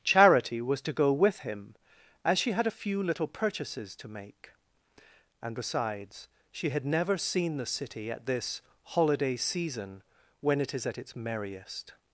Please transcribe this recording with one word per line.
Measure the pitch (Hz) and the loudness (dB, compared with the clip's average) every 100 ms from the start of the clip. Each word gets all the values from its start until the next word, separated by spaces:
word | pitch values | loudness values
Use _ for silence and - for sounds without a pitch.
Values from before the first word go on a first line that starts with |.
Charity | - 190 196 139 - 117 | 4 8 10 10 4 -4
was | 120 135 | -2 -2
to | - | -2
go | 135 143 | 2 4
with | 143 196 - | 6 4 2
him, | 127 104 104 - _ _ - _ | -10 -10 -12 -20 _ _ -20 _
as | - 185 | 0 0
she | 254 | 0
had | 196 233 | 0 -2
a | |
few | - 208 196 | -2 -4 -2
little | 185 160 156 | -2 -2 -4
purchases | - 214 - - - 101 - | -2 -4 -2 -8 -8 -10 -12
to | 113 | -14
make; | 107 101 _ - _ _ _ _ - - - _ _ | -12 -14 _ -20 _ _ _ _ -20 -20 -20 _ _
and | 117 | -8
besides, | 113 - 147 113 104 101 - - _ _ | -6 -4 -2 -2 -6 -12 -16 -20 _ _
she | - 160 | -6 -2
had | 143 131 | -2 0
never | 156 175 190 | 0 0 -2
seen | - 185 170 147 | 0 -2 0 -2
the | 117 | -4
city | - 127 117 107 | -6 -8 -8 -6
at | 113 113 | -6 -2
this | 123 - - _ _ | -2 -2 -10 _ _
"holiday | - - 156 147 139 123 | -2 2 4 4 0 0
season," | - 175 165 123 98 95 _ _ _ _ | -2 -2 -4 -4 -8 -12 _ _ _ _
when | 143 143 | 2 2
it | 135 | 0
is | 135 127 | -2 -4
at | 113 | -6
its | 113 - | -10 -8
merriest. | 113 113 101 95 - - - - _ | -4 -4 -4 -8 -12 -14 -14 -20 _